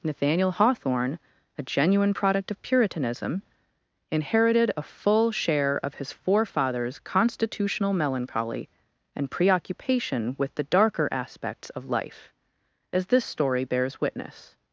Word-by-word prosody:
Nathaniel 160 +4 +1
Hawthorne, 155 - +1 0.4
a 145 - -5
genuine 195 +10 +3
product 195 0 0
of 205 - -7
Puritanism, 185 - 0 0.7
inherited 225 +8 +3
a 150 - -4
full 215 +8 +2
share 145 -9 +1
of 140 - -4
his 140 - -7
forefathers' 135 - 0
constitutional 200 -1 0
melancholy 130 -8 -2 0.5
and 140 -2 -4
preoccupation 185 - 0
with 140 0 -2
the 150 - -1
darker 200 +9 +3
aspects 470 - -6
of - - -10
life - - -5 0.6
as 185 0 0
this 250 +2 +4
story 130 -3 0
bears 125 +1 -2
witness. - - -6
175 Hz, 120 wpm, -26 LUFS, 140-205 Hz, 0.7 s, this